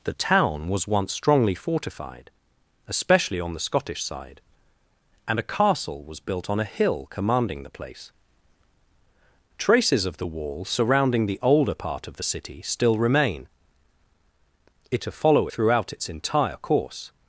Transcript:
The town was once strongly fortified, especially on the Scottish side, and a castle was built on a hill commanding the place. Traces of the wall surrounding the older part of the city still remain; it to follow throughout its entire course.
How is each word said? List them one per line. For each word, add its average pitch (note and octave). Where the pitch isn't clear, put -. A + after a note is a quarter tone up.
The -
town E2+
was F#2+
once G2+
strongly C3
fortified, D2
especially -
on E2+
the D#2+
Scottish -
side, C2+
and A2+
a -
castle D3
was D#2
built F2+
on G#2
a G#2+
hill G#2+
commanding G2+
the C2
place. -
Traces F#3+
of E2+
the F#2
wall D#2
surrounding A#2+
the G2
older B2+
part D2
of -
the -
city -
still A2+
remain; A#2
it -
to -
follow C#3+
throughout A2+
its -
entire F#2+
course. -